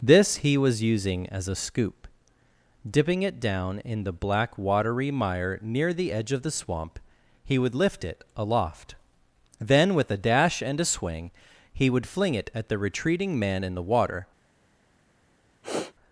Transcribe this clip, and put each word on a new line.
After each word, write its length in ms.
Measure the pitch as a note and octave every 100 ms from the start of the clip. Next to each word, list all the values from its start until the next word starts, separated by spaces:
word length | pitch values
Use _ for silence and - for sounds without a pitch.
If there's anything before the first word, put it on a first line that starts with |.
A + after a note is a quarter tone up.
This 360 | A#2 F3 G#3 -
he 200 | D3 C#3+
was 240 | C3+ A2
using 460 | A2+ A2 G2 F2+ F2+
as 200 | F#2+ F#2
a 80 |
scoop. 520 | F#2 - - A2 - - _ _ _ _ _ _ _ A2
Dipping 320 | C#3 D3+ F#3
it 180 | G3 -
down 400 | A2+ F#2+ F#2 G2+
in 180 | B2 A2
the 80 | G2
black, 460 | F2 G2+ G2+ A#2 -
watery 540 | G2 G2+ A2 A#2+ C#3
mire 480 | C#3 G2+ F2+ F2+ F#2+
near 320 | G#2+ B2 E3
the 180 | F3 F3+
edge 200 | G#2+ A2
of 100 | C3+
the 100 | D#3
swamp, 480 | - - E2+ D#2+ - - _ _ _
he 140 | - C3+
would 160 | B2+
lift 320 | B2 F#3+ - F2
it 180 | - -
aloft. 600 | - G#2 A#2 E2 - - - _ _ _ _ _ _
Then 340 | G#2+ C#3 F3+
with 160 | F3 B2
a 60 | G2+
dash 460 | A2+ B2 E3+ -
and 180 | A2+ D3
a 60 | E3+
swing 440 | - F2+ D#2+ E2+ - - - _
he 160 | - C3
would 160 | B2 A#2
fling 280 | - G3
it 160 | A#2 -
at 160 | A2+ -
the 80 | G#2+
retreating 600 | G2+ - D#3+ F3 G3 C#3
man 240 | G2+ F#2+
in 120 | F#2+
the 80 | F2+
water. 440 | F2 A#2+ G2+ F2+ - _ _ _ _ _ _ _ _ _ _ _ _ _ - - - _ _